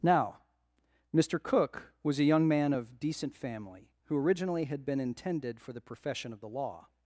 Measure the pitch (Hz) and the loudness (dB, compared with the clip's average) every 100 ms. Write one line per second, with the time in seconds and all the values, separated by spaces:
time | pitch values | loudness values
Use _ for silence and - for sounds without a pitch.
0 | 170 170 104 - _ _ _ _ _ _ | 4 4 2 -6 _ _ _ _ _ _
1 | _ 160 156 165 - 262 147 - - _ | _ 2 2 -2 2 2 2 -4 -18 _
2 | 151 139 147 156 160 147 147 135 117 123 | -2 2 4 6 4 4 2 0 -4 -6
3 | 151 156 139 - 131 113 101 92 98 _ | -6 -4 -8 -8 -10 -8 -12 -16 -20 _
4 | _ 147 151 185 185 170 151 143 139 135 | _ 0 2 2 0 -2 -2 -4 -4 -2
5 | 127 117 185 165 127 117 - 120 - 117 | -2 -4 -4 -4 -6 -10 -14 -14 -14 -10
6 | 147 127 120 107 107 123 127 82 82 _ | -8 -6 -10 -12 -10 -8 -8 -10 -20 _